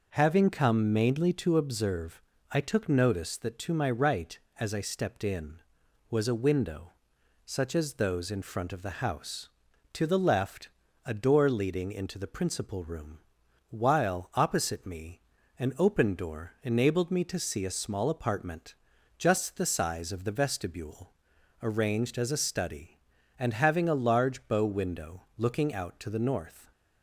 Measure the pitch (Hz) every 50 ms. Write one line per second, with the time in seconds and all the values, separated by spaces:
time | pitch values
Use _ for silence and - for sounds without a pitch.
0 | _ _ - - 147 160 156 196 196 190 - - 151 120 113 113 107 107 107 110
1 | 113 120 135 151 170 180 175 - - 180 165 160 147 139 120 104 110 101 92 85
2 | 82 85 - - _ _ _ _ _ _ - 139 - - - 214 - - 147 131
3 | 127 123 107 87 80 - - - - 117 - - - - 170 156 147 135 120 113
4 | 139 151 135 90 80 - - - _ _ _ - 120 104 104 104 98 - - -
5 | 120 95 - _ - 101 95 85 78 76 80 80 _ _ _ _ _ _ _ _
6 | _ _ 120 113 104 120 120 110 117 143 151 139 110 82 78 73 82 - _ _
7 | _ _ _ _ _ _ _ _ _ - - - 131 127 - 170 156 143 - -
8 | 110 95 90 87 87 90 104 98 92 - - 101 90 90 101 90 95 101 87 -
9 | 135 110 80 76 - - - - - _ _ _ _ _ _ _ _ _ - -
10 | 160 156 185 190 185 165 120 95 98 - - - - - _ _ _ _ _ _
11 | _ - 113 104 113 131 143 151 143 143 127 104 98 95 87 92 90 95 104 98
12 | 98 92 - 95 98 - - - 180 165 - - 117 - - 92 85 82 85 80
13 | 76 78 78 - _ _ _ _ _ _ _ _ _ _ - 107 113 127 147 156
14 | 123 98 90 90 90 _ - 131 147 - - - - - 107 - _ 95 87 80
15 | 80 82 87 _ _ _ _ _ _ _ _ - 131 127 127 - 180 208 208 -
16 | 135 104 92 85 92 82 78 78 82 - - _ - 127 113 120 127 147 156 180
17 | 175 165 185 180 175 - - 170 - - - 107 95 92 - - - - 101 98
18 | 110 143 165 - - 120 104 90 - 90 82 80 _ - - _ _ _ _ _
19 | _ _ _ _ - 165 185 - - - _ - 185 - - - 95 82 85 82
20 | 85 82 101 87 95 107 101 117 139 135 - - - 90 80 90 78 76 - -
21 | - _ _ _ _ _ _ _ _ _ _ _ - 113 107 110 110 104 104 110
22 | 120 123 - 123 120 120 151 139 - - - - 90 85 80 71 78 - _ _
23 | _ _ _ _ _ _ _ - 127 123 110 107 151 156 156 180 170 170 156 135
24 | 120 117 117 120 127 135 131 - _ _ 117 107 107 107 98 101 98 90 87 85
25 | 78 78 87 92 _ _ _ - 110 120 120 - 147 151 - 98 90 87 - _
26 | - 107 104 110 117 131 135 98 80 - - - - _ _ _ _ _ _ _